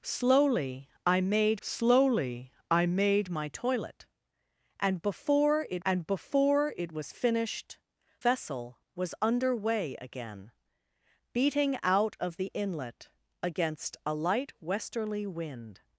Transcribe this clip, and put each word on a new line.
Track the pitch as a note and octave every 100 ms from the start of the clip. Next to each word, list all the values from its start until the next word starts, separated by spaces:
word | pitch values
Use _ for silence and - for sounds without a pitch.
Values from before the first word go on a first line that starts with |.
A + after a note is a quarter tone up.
Slowly | - - B3 C4+ C#4+ A3 C3+ C3 C#3 _
I | - F#3
made | F#3 G#3+ G#3+ A3
slowly | - - A#3 B3 C4+ A3+ B2+ A#2+ C3 _ _
I | E3+ F3
made | F3+ G3+ G3+ F#3
my | E3 D3+
toilet, | - B3 B3+ A2 - - _ _ _ _ _ _ -
and | G3 F#3
before | G#3 - - C#4+ D4 D4+ -
it | F3+
and | F#3+ F#3 D#3+
before | F#3+ - C#4 C#4 C#4+ D4 -
it | E3+
was | D#3 D3
finished | - A#3+ A3+ A3+ - - - _ _ _ _
vessel | A#3+ B3+ - C3 A#2+ - _
was | - F3+ -
under | A3 A#3+ C4 A#3+
way | G#3 A3+ D#3+ B2+
again, | B2 B2+ A#2 G2 G#2 _ _ _ _ _ _ _ _
beating | A#3+ C#4 C#4+ C#4+ C4+
out | F3+ G3 G#3+ -
of | F3+ E3
the | F#3+
inlet | - G3+ E3 B2 - - _ _ _
against | F3+ E3 D#3+ D#3 - - D3
a |
light | D3+ E3 A3 C#4 _
westerly | E3 G3+ - A#3 G#3+ G#3 G3+
wind. | E3 D#3 B2 A2+ F#2+ _